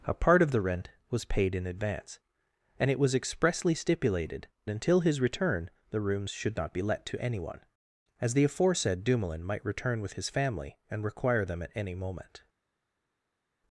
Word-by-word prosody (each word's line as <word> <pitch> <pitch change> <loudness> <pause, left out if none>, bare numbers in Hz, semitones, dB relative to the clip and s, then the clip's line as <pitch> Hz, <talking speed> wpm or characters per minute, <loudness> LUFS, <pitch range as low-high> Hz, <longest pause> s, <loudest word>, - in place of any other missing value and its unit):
A - - 0
part 175 +2 +7
of 165 -4 +5
the 115 -4 +3
rent 90 -1 -3 0.2
was 120 -4 -2
paid 100 -2 +1
in 90 -1 -3
advance, 100 +2 -5 0.6
and 130 - +3
it 135 - +3
was 135 -1 +4
expressly 165 +6 +2
stipulated 95 - -1 0.2
until 165 +13 +4
his 155 -6 +2
return 125 - 0 0.2
the 110 - -1
rooms 100 -1 -2
should 110 +1 -4
not - - -4
be 90 - -2
let 105 +2 -2
to - - -5
anyone, 115 -9 -5 0.6
as 120 -1 0
the 140 +1 +6
aforesaid 145 - +3
Dumoulin 95 -10 0
might 100 +3 -4
return 115 +3 -2
with 100 - -7
his 95 - -4
family 130 - -2
and 105 - -5
require 110 0 +1
them 85 -2 -6
at 85 - -9
any 105 -5 -4
moment. 95 -2 -9
105 Hz, 175 wpm, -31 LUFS, 95-135 Hz, 0.6 s, part